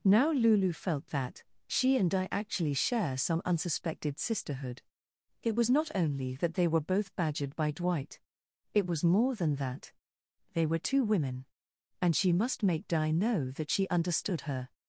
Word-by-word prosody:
Now 220 +11 +6
Lulu 220 - +4
felt 160 -3 -3
that 135 -4 -4 0.2
she 260 +1 +3
and 190 -9 +3
Di 185 +1 0
actually 185 -7 -1
share 170 - 0
some 165 +5 +1
unsuspected 160 -4 -2
sisterhood. 140 - -4 0.6
It 230 -2 0
was 235 +1 +2
not 305 +4 +3
only 140 -8 -1
that 165 +4 -1
they 175 -2 +3
were 165 0 +2
both 190 +5 -1
badgered 150 -4 -2
by 150 -2 0
Dwight. 170 -2 -3 0.5
It 205 -3 +3
was 170 -3 -2
more 225 +10 +4
than 160 -8 0
that. 130 -2 -6 0.6
They 165 -1 +2
were 165 +1 +1
two 270 - +1
women. 140 - 0 0.6
And 175 -4 +3
she 185 -2 +3
must 225 +8 0
make 180 -2 +1
Di 155 -2 +1
know 175 - +1
that 150 +3 -6
she 195 -1 +1
understood 175 -1 0
her. 130 -3 -5
170 Hz, 170 wpm, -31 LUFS, 150-200 Hz, 0.6 s, Now